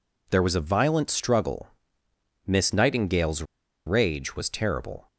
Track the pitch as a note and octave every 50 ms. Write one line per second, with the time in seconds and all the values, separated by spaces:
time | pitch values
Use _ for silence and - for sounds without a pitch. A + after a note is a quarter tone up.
0 | _ _ _ _ _ - - F#2 F2+ F#2 E2+ F2+ D2+ D2+ G2 G2+ B2+ D3+ D#3+ D#3+
1 | D3 - - - - - A#2+ A2 G#2 - A#1+ G1+ - - _ _ _ _ _ _
2 | _ _ _ _ _ _ _ _ _ - F#2+ F#2+ F#2 - - G2 A2+ C#3+ C3 A#2+
3 | G#2+ F2 F#2 F2 E2 D#2+ D#2 D2+ E2 - _ _ _ _ _ _ _ D#2 F#2 A#2+
4 | A#2 F2 D2+ C#2+ C2+ - - - - - - - A2 G#2 D#2 B1+ - - - -
5 | _ _ _